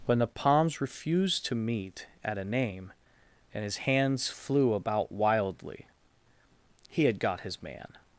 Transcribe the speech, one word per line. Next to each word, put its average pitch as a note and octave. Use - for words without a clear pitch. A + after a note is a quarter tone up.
When A#2+
the A#2
palms D3+
refused F3
to C3
meet A2
at G#2+
a F#2+
name, G2
and G#2
his G#2
hands C3+
flew C3+
about G#2
wildly, G#2
he D#3+
had A2
got F#2+
his -
man. -